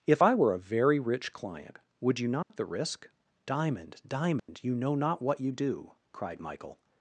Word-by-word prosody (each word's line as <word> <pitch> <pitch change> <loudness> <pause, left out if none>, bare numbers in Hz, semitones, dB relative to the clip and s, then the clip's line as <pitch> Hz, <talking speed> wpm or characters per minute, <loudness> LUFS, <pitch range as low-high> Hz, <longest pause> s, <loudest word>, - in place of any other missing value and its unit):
'If 150 +2 +7
I 200 +7 +10
were 250 - +5
a 90 - -4
very 115 +10 +4
rich 125 -1 -2
client, - - -11 0.2
would 125 0 +2
you 120 - 0
not 125 - -3
the - - -3
risk?' - - -4 0.4
'Diamond, 140 - -3
Diamond, 140 -1 -2
you 125 0 -1
know 135 +4 0
not 150 0 +1
what 140 +2 0
you 130 0 -1
do!' 135 0 -3 0.2
cried - - -8
Michael. - - -11
135 Hz, 190 wpm, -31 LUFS, 120-145 Hz, 0.4 s, I